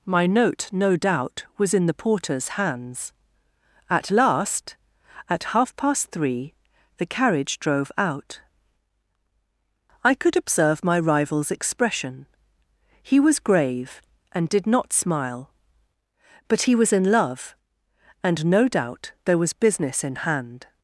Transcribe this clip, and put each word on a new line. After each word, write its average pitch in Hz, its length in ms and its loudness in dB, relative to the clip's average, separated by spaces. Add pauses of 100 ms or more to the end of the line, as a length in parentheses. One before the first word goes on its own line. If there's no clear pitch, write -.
My 175 200 2
note 202 460 2
no 190 260 2
doubt 160 480 -2 (140)
was 202 160 2
in 180 100 2
the 165 80 2
porter's 170 560 -2
hands. 123 640 -6 (760)
At - 220 -2
last, 202 680 0 (540)
at - 260 -4
half 247 200 2
past - 340 -2
three, 135 460 -4 (420)
the 170 80 -2
carriage 180 540 0
drove 143 400 -2
out. 165 420 -4 (1600)
I 262 120 6
could - 200 0
observe 156 480 2
my 175 160 2
rival's 151 520 0
expression; 139 760 -4 (720)
he - 220 2
was 294 180 4
grave, 131 640 0 (300)
and 170 180 -2
did 202 160 0
not 240 260 0
smile; 135 600 -4 (920)
but - 180 0
he 247 120 4
was 226 180 4
in 190 180 2
love, 156 440 -2 (680)
and 165 220 0
no 208 240 4
doubt 123 420 -6 (140)
there 175 140 2
was 170 120 0
business 180 500 0
in 131 220 -8
hand. 123 440 -6 (160)